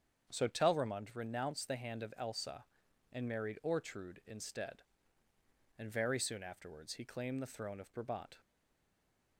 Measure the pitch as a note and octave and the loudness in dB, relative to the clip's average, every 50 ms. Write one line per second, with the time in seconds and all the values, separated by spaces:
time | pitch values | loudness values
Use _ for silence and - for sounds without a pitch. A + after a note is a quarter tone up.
0 | _ _ _ _ _ _ - - C3 A2+ - - D#3 E3+ F3 D3+ B2+ A2 G2+ G2+ | _ _ _ _ _ _ 2 4 4 4 6 8 8 8 8 8 4 2 2 -2
1 | G#2+ G#2 A#2 A#2 A2+ A2+ A#2 A#2+ B2+ D3 D3 - - - C3+ A#2+ A#2+ A#2 A2+ A2+ | -2 -4 -4 -4 -2 0 0 2 0 0 0 -2 -4 -2 -4 -4 -2 -4 -2 -2
2 | A2+ G#2+ - - B2+ A2+ A2 - - - - - - _ _ _ _ _ _ _ | -4 -4 -4 -4 -4 -2 -2 -2 -4 -4 -6 -8 -12 _ _ _ _ _ _ _
3 | _ _ - B2+ B2 A#2+ A2+ A2 A2 G#2+ G#2+ - - D#3 E3+ D#3+ - - - G#2 | _ _ -4 -2 0 0 2 2 2 0 -2 0 2 2 2 2 2 -2 -8 -6
4 | F#2 F2+ F2 - _ - G#2+ G#2+ - - - - G2 - - - - _ _ _ | -6 -6 -10 -12 _ -10 -8 -8 -8 -6 -4 -4 -4 -4 -4 -12 -20 _ _ _
5 | _ _ _ _ _ _ _ _ _ _ _ _ _ _ _ - A2+ A2 G#2+ A2+ | _ _ _ _ _ _ _ _ _ _ _ _ _ _ _ -8 -8 0 2 4
6 | A2+ A#2+ C3 B2 - - A2+ G2+ F#2+ F2+ F2+ - - F2 D#2+ D2+ D#2 - - - | 4 6 4 4 2 0 0 -2 -4 -6 -8 -8 -10 -12 -10 -10 -8 -8 -6 -6
7 | A#2+ - - B2 B2 B2+ C3 C3+ C3 B2+ - - A2 G2+ G2+ G2 F#2+ - _ A#2+ | -6 -6 -4 -2 -2 0 0 0 -2 -4 -4 -4 -4 -4 -4 -6 -8 -6 _ -4
8 | A2+ - A#2+ - - - - - _ _ _ _ _ _ _ _ _ _ _ _ | 0 0 -2 -2 -2 -8 -16 -20 _ _ _ _ _ _ _ _ _ _ _ _
9 | _ _ _ _ _ _ _ | _ _ _ _ _ _ _